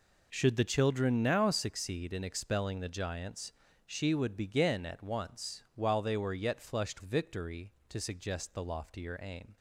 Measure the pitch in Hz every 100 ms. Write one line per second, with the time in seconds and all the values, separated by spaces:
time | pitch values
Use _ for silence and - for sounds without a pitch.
0 | _ _ _ - 135 117 117 - 135 131
1 | 131 120 117 185 214 - 107 - - 90
2 | 87 92 92 - - 104 98 95 90 90
3 | 90 85 92 110 - _ _ _ - -
4 | 151 156 120 98 101 120 170 104 85 90
5 | 98 113 90 - - - - - 110 107
6 | 107 107 101 92 110 117 - 117 101 -
7 | 92 135 170 101 85 85 98 _ _ 110
8 | - 92 101 90 - - 87 80 78 -
9 | 85 87 98 87 - -